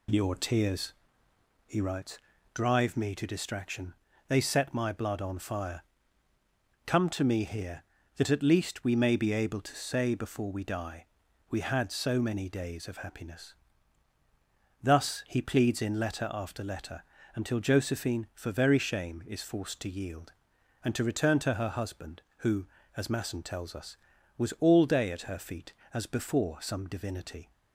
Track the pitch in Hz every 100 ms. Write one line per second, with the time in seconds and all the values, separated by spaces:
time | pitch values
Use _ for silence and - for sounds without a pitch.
0 | - 104 95 90 - 113 104 90 - _
1 | _ _ _ _ _ _ _ 107 95 92
2 | - - _ _ _ - 120 123 120 117
3 | 104 95 107 101 - 101 101 - 90 -
4 | _ _ _ 135 - 147 131 120 113 101
5 | 110 98 95 92 - 104 92 85 _ _
6 | _ _ _ _ _ _ _ _ - 170
7 | 180 - 135 113 101 107 90 85 _ _
8 | _ - 131 143 143 175 - - 120 120
9 | 120 117 110 107 110 107 - - - 127
10 | 123 117 110 - 104 98 95 92 85 82
11 | _ _ _ _ _ 110 - 131 110 -
12 | 131 123 117 101 92 95 87 85 - -
13 | 98 - 82 82 - _ _ _ _ _
14 | _ _ _ _ _ _ _ _ 117 143
15 | - - - 131 - 139 120 113 107 107
16 | 110 - 110 107 95 - 101 92 - 85
17 | _ _ - - 107 120 104 139 135 143
18 | 131 117 110 - 117 101 131 139 - 98
19 | 87 82 - 104 - 107 95 - 104 92
20 | 92 80 82 _ _ _ _ _ 123 113
21 | 117 - 151 147 135 107 113 120 110 -
22 | 78 82 _ _ 117 101 92 _ _ -
23 | 104 113 104 87 - 90 87 78 - -
24 | _ _ _ - 117 - 160 170 151 147
25 | 104 87 - 92 - 85 - _ - 120
26 | 104 120 - 147 90 80 - 95 95 98
27 | 98 92 - 82 - _ _